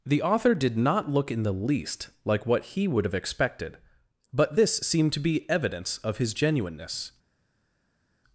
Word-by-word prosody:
The 145 Hz, +2 st, +2 dB
author 230 Hz, +3 st, +3 dB
did 130 Hz, -6 st, 0 dB
not 145 Hz, -, +2 dB
look 140 Hz, -1 st, 0 dB
in 115 Hz, -3 st, -2 dB
the 105 Hz, -2 st, -1 dB
least 115 Hz, +8 st, -3 dB, 0.2 s
like 105 Hz, -1 st, 0 dB
what 120 Hz, +1 st, +1 dB
he 195 Hz, +1 st, -2 dB
would 105 Hz, -, +1 dB
have 105 Hz, -, -3 dB
expected, -, -, -3 dB, 0.6 s
but -, -, +1 dB
this 225 Hz, -2 st, +6 dB
seemed 155 Hz, -3 st, +3 dB
to 155 Hz, -, 0 dB
be 160 Hz, +1 st, -1 dB
evidence -, -, -1 dB
of 110 Hz, -1 st, -5 dB
his 120 Hz, -4 st, 0 dB
genuineness. 105 Hz, -, -2 dB
135 Hz, 165 wpm, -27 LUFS, 110-155 Hz, 0.6 s, this